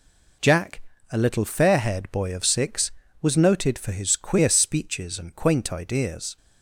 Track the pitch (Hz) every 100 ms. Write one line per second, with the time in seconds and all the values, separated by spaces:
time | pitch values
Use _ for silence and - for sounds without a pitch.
0 | _ _ _ _ 139 165 - - - -
1 | _ 113 120 - 107 - 170 180 113 92
2 | 98 101 92 90 - - 135 - - -
3 | _ - 156 147 175 196 139 123 - 95
4 | 98 - - 190 151 - - 151 - -
5 | 90 92 85 - 165 151 - 87 82 127
6 | 113 80 - - _ _